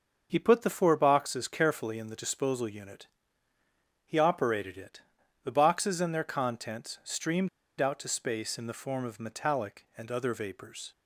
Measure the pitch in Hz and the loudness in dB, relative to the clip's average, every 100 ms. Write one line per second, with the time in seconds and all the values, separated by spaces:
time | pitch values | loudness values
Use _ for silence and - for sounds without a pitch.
0 | _ _ _ 170 - 233 208 - 175 151 | _ _ _ 0 6 6 4 2 4 6
1 | 143 143 - 127 - - 160 - 113 113 | 6 6 2 -8 -8 2 2 2 -6 -6
2 | 110 110 - - 135 127 113 104 98 98 | -10 -8 -8 -2 -2 -2 -4 -8 -16 -18
3 | - _ _ _ _ _ _ _ _ _ | -20 _ _ _ _ _ _ _ _ _
4 | _ 160 156 - 123 107 95 95 98 - | _ 4 4 4 0 0 -4 -12 -16 -20
5 | _ _ _ _ 135 123 151 175 208 175 | _ _ _ _ -2 4 4 4 -2 -2
6 | 175 160 160 - 123 117 - 113 - - | -2 -2 -4 -2 -2 -4 -10 -10 -12 -16
7 | - - 160 170 190 _ _ - 139 143 | -10 -6 -2 0 -2 _ _ -2 -2 -2
8 | - - 131 113 110 - 117 - 139 131 | -6 -4 -2 -2 -4 -6 -8 -8 -6 -6
9 | 123 110 113 - 151 139 101 - _ - | -6 -8 -12 -4 -2 -2 -4 -10 _ -16
10 | 113 123 127 113 104 92 - - - _ | -8 -2 -2 -2 -6 -10 -16 -14 -16 _